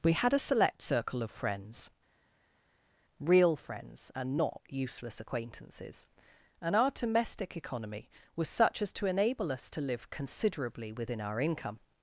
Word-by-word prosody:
We 165 Hz, 0 st, +5 dB
had 245 Hz, +10 st, +1 dB
a 280 Hz, -, +5 dB
select 275 Hz, -5 st, +4 dB
circle 120 Hz, +1 st, +3 dB
of 115 Hz, -, -5 dB
friends, 100 Hz, +2 st, -4 dB, 1.3 s
real 175 Hz, +1 st, +5 dB
friends, -, -, -6 dB
and 130 Hz, +2 st, -4 dB
not -, -, -2 dB
useless 125 Hz, -4 st, 0 dB
acquaintances; 115 Hz, -, -7 dB, 0.6 s
and 165 Hz, +3 st, -2 dB
our 245 Hz, +6 st, +5 dB
domestic 225 Hz, -7 st, 0 dB
economy 110 Hz, -8 st, -9 dB, 0.3 s
was 165 Hz, -1 st, +4 dB
such 225 Hz, -1 st, +6 dB
as 205 Hz, -3 st, +2 dB
to 200 Hz, -, -2 dB
enable 195 Hz, -, 0 dB
us 130 Hz, -, +1 dB
to 155 Hz, -, -3 dB
live 125 Hz, -4 st, -5 dB
considerably 135 Hz, -, -1 dB
within 115 Hz, -1 st, -6 dB
our 105 Hz, +4 st, -4 dB
income. 150 Hz, -9 st, -4 dB
135 Hz, 145 wpm, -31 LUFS, 115-185 Hz, 1.3 s, such